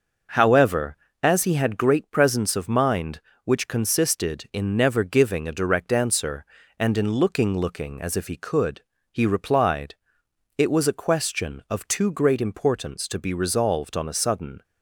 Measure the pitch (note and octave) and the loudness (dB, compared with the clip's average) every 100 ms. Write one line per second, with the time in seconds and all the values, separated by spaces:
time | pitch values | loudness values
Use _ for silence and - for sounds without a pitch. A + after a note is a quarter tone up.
0 | _ _ _ - A2+ C3 B2 E2+ D2 - | _ _ _ 2 6 6 6 2 -4 -10
1 | _ _ D3 F3+ F#3+ D3+ C3 G#2+ B2 D3+ | _ _ 0 2 0 0 -2 2 2 2
2 | - - C#3+ A#2+ G#2+ G2 F2+ A#2 C3+ G2+ | 0 2 4 4 -2 -4 0 2 2 0
3 | D#2+ D2+ _ _ - B2+ - A#2 A2 - | -4 -10 _ _ -2 -2 0 -2 0 0
4 | D#3+ - E2+ D#2 - G2+ G2 G#2 C3 A#2+ | 0 0 -4 -4 -8 -4 -2 2 2 2
5 | F#2 C3+ B2 F2+ D#2 D2+ F#2 F2+ - A#2+ | 2 2 2 0 -6 -4 0 0 0 -2
6 | A#2+ - D#2 C#2+ - - _ _ A2+ A2 | 0 -2 -4 -8 -14 -20 _ _ 0 0
7 | G#2 A2+ F#3 - G#2+ F#2+ F2 - D2 C#2 | 0 0 0 2 0 0 -2 -4 -10 -8
8 | F2 F#2+ - E2 - D#3 F2+ C#2+ _ _ | -6 -6 -6 -12 -4 -2 -2 -6 _ _
9 | _ - A2+ G2 - C3+ G#2+ D2 C#2+ - | _ -2 0 0 2 2 2 0 -8 -18
10 | _ _ _ _ _ - C#3+ D#3 D3 - | _ _ _ _ _ -2 2 2 0 -2
11 | - D#3+ - - D#2 C#2 _ G#2+ - - | -2 0 -2 -6 -8 -10 _ -8 -4 -2
12 | G3+ D3 C#3+ C3 A2 - C#3+ A#2+ - C#2 | -2 2 2 2 -2 0 0 0 -6 -10
13 | - F#2 F#2 F2+ F#2 A#2 A#2 D#2+ D2 F2 | -8 -6 -4 -2 0 2 2 0 -2 -6
14 | D#2 D2+ A#2+ G#2 D2 C2+ _ _ | -4 -4 -2 -2 -6 -14 _ _